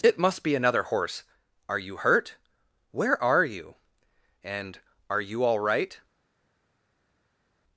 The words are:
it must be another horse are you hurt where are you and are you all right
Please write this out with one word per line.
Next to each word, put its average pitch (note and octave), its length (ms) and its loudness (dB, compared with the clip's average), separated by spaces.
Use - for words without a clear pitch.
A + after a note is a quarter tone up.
it A3 140 4
must F#3 240 0
be D3+ 140 0
another B2 280 2
horse F#2+ 420 -2
are G2+ 80 -2
you F#2+ 200 -8
hurt - 400 0
where F3+ 300 -2
are C#3 240 4
you F2+ 300 -10
and G2 360 -8
are G#2 100 0
you G#2+ 220 -4
all A#2 160 2
right A2 420 -2